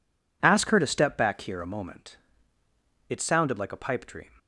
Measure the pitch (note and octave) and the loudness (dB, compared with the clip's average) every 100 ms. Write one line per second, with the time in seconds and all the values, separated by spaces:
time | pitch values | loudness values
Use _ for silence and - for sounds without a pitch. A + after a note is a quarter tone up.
0 | _ _ _ _ D#3 G#3 - G#3+ C#3+ - | _ _ _ _ 4 4 4 2 2 2
1 | D3 - A2 - - F2+ F2 G#2 F2 - | 0 2 -2 -2 -10 -8 -8 -8 -10 -14
2 | - - _ _ _ _ _ _ _ _ | -20 -20 _ _ _ _ _ _ _ _
3 | _ A#2+ - E3 D3+ G#2 G2 F#2 - B2 | _ -8 0 2 2 -2 -6 -6 -6 -6
4 | - D#2+ - _ | -6 -18 -18 _